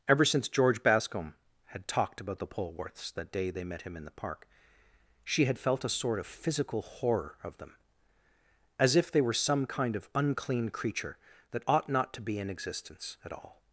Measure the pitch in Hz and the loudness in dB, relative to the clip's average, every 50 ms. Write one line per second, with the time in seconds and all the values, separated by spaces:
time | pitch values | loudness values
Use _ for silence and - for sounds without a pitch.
0 | _ - 139 143 156 - - 143 117 - - - 127 127 120 107 - 120 110 110 | _ 4 6 6 6 4 4 0 0 0 2 4 6 6 4 4 6 6 6 6
1 | - - - 101 82 76 - _ _ _ _ _ _ - - 101 92 - - - | 4 0 -6 -6 -6 -8 -12 _ _ _ _ _ _ -14 -14 -10 -8 -2 0 0
2 | 104 - - - 95 98 95 - 90 - - - 95 85 82 82 82 - _ - | 0 0 -2 -8 -6 -6 -4 -4 -6 -6 -4 -6 -6 -4 -4 -8 -8 -8 _ -12
3 | - - - - 87 85 - 98 92 92 85 92 90 90 87 85 - 90 85 80 | -14 -10 -8 -8 -10 -4 -2 -2 -2 -2 -2 -4 -6 -6 -8 -8 -8 -10 -10 -10
4 | 76 76 _ - - 92 80 - - _ _ - - - - - - - - _ | -12 -12 _ -8 -6 -6 -6 -8 -12 _ _ -20 -20 -20 -20 -20 -20 -20 -20 _
5 | _ _ _ _ _ - - - 143 123 131 - - 135 127 127 - 120 - - | _ _ _ _ _ -2 2 2 4 2 2 0 2 0 0 2 0 -4 -4 -2
6 | - 123 113 98 87 - - - - 165 147 - 139 - - 107 - - - - | 0 -2 -2 -2 -4 -8 -14 -6 -4 -2 -2 -2 -2 -2 -4 -6 -6 -6 -10 -2
7 | - 120 117 98 73 73 - _ - 87 - - - 71 - _ _ _ _ _ | 0 2 2 2 0 -6 -12 _ -12 -12 -10 -12 -18 -18 -18 _ _ _ _ _
8 | _ _ _ _ _ _ _ _ _ _ _ _ _ _ _ - 131 127 131 170 | _ _ _ _ _ _ _ _ _ _ _ _ _ _ _ 2 4 6 6 4
9 | - - - 156 131 117 113 - - - 143 143 135 - - - 131 120 107 101 | 4 6 4 4 4 4 2 0 0 2 2 0 0 -2 -2 -2 0 0 0 -2
10 | - - _ 139 143 143 139 - - - 131 120 117 107 - - - 113 - - | -6 -4 _ 0 2 2 0 -2 -2 -2 -2 -2 -2 -4 -4 -4 -4 -4 -4 -4
11 | - 78 - _ _ - - - _ _ - 120 - - 139 156 - - 139 131 | -8 -8 -12 _ _ -20 -20 -20 _ _ -8 -4 2 2 2 2 2 2 0 0
12 | - - - - 104 113 104 101 98 98 95 - - 92 - - - - - - | 0 0 -6 -8 -6 -4 -4 -2 -4 -4 -6 -6 -6 -8 -8 -8 -12 -14 -16 -14
13 | - - - _ - - - - - - - _ _ _ | -14 -14 -14 _ -12 -12 -12 -12 -12 -18 -20 _ _ _